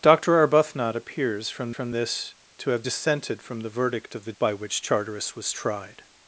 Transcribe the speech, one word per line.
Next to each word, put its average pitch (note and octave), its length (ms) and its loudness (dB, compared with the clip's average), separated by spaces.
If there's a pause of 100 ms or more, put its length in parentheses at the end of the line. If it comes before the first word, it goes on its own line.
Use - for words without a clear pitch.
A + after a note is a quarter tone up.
Doctor D#3+ 460 6
Arbuthnot C3 480 2
appears A2+ 560 -4
from A#2+ 220 -6
from A#2+ 220 -6
this - 420 -4 (240)
to - 140 -2
have A#2 120 -2
dissented C3 580 -2
from A#2 200 -8
the A2 100 -6
verdict A#2+ 460 -2
of G#2 80 -8
the A2 160 -8
by A2 140 2
which G2+ 280 -6
Charteris G#2 540 -2
was - 160 -6
tried. G2+ 520 -6 (240)